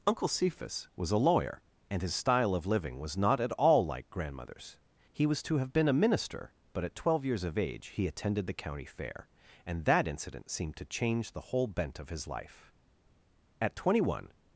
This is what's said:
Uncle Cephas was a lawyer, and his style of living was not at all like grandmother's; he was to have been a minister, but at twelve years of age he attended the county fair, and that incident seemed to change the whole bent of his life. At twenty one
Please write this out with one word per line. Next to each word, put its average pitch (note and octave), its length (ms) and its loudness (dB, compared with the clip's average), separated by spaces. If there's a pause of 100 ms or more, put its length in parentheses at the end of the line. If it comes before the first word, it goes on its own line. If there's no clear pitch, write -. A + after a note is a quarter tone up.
Uncle G#3 200 2
Cephas - 680 -2
was E2+ 160 0
a G#2+ 120 4
lawyer, C#3+ 380 2 (300)
and F#2+ 100 -2
his F2 140 -2
style B2 400 2
of E2 100 -2
living E2+ 320 0
was D2 200 -6
not G#2 220 4
at A#2+ 120 -2
all C#3 340 6
like C2 240 -6
grandmother's; C#2 720 -8 (320)
he D3 160 2
was D3 160 0
to D#3+ 140 0
have C3 140 -2
been D#3+ 160 4
a C#3 60 6
minister, - 640 2 (180)
but F2+ 100 -2
at F2 120 -6
twelve D#3+ 280 0
years A#2+ 200 0
of D#2+ 120 -2
age C#2+ 340 -2
he F#2+ 180 0
attended G2+ 400 -2
the F#2+ 80 -4
county D2 320 -8
fair, - 420 -10 (380)
and E2+ 180 -4
that C#3 240 4
incident C2 420 -8
seemed D#2+ 280 -6
to - 80 -10
change A#2 460 -2
the - 200 -10
whole B2+ 140 0
bent E2 340 -4
of C#2+ 80 -10
his D#2+ 180 -6
life. - 460 -10 (880)
At A2 160 -2
twenty G#3 260 2
one B1 320 -2 (220)